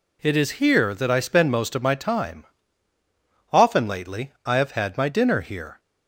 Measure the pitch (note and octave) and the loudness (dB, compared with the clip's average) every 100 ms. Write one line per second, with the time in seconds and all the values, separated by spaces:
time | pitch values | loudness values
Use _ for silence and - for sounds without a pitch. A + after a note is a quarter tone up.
0 | _ _ D3+ D3+ C#3+ - D4 B3 G#2+ G2+ | _ _ 0 0 -2 0 2 2 2 -2
1 | B2+ B2+ - F3 D#3 A#2 A2+ C3 C3 C#3 | 0 0 2 2 4 0 -2 -2 -2 -2
2 | - A#3 F#2 D#2+ - _ _ _ _ _ | -2 -4 -6 -12 -20 _ _ _ _ _
3 | _ _ _ _ _ D#3+ A3+ E3+ A2 F#2 | _ _ _ _ _ 4 4 4 -2 -6
4 | F2+ G2 C3+ _ - B2 C#3 - G2+ F#2+ | -8 -10 -10 _ -2 0 0 -2 -4 -2
5 | C#3+ F3 B3 D3+ - F#2+ D2+ - _ _ | -2 0 0 0 -4 -12 -12 -18 _ _